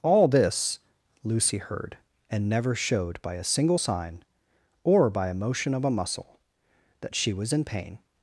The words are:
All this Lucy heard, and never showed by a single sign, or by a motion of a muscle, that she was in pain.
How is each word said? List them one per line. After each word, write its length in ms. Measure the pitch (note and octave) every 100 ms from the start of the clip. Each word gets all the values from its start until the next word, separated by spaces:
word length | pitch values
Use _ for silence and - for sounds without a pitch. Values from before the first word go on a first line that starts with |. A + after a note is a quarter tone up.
All 240 | D#3+ G#3 D#3
this 520 | C3+ F#2 - - - _ _ _ _
Lucy 340 | A2 A2+ - G2+
heard, 400 | - - - - _ _ _
and 200 | A2 G#2
never 240 | A2 B2
showed 480 | A#2 - A#2 F2 E2+
by 140 | -
a 80 | F2+
single 340 | F2+ - D#3+
sign, 480 | F3 - F2 E2+ E2+ _ _ _ _ _ _
or 260 | - G3 B2+
by 200 | G2 F#2
a 40 |
motion 420 | F#2 G#2+ B2+ C#3+
of 80 | C3
a 80 | C3+
muscle, 480 | A2 F2 - - _ _ _ _ _ _ _
that 140 | -
she 180 | - -
was 180 | F#2+ A2+
in 140 | D3
pain. 340 | D3 G2+ F2 G2+ _ _